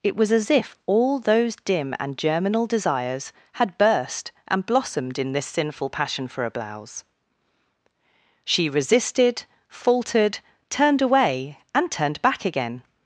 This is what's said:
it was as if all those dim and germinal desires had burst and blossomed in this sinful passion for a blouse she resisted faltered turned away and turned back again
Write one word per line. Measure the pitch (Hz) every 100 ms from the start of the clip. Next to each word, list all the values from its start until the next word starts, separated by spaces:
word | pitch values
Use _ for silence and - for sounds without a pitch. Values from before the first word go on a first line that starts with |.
it | 208
was | 196 214
as | 226 214
if | 294 - -
all | - 208 254 277
those | 214 220 233
dim | - - 180 135 -
and | 139 135
germinal | 156 165 196 220
desires | 233 226 175 131 123 131 - _ _
had | - 226 -
burst | 214 180 123 - - _ -
and | 190
blossomed | 185 247 247 - 127 131
in | 135
this | 139
sinful | - - 151 - 139
passion | - 143 - 127
for | -
a | 117
blouse | 120 107 107 107 - _ _ _ _ _ _ _ _ _ _ _ _ _ _
she | - - 160
resisted | 143 135 240 - - 247 240 - _ _
faltered | - - 247 233 233 214 - _ _ _
turned | - 294 285
away | 262 269 196 131 135 147 _
and | 254 349
turned | - 151 147
back | 254 277
again | 190 139 120 123 _ _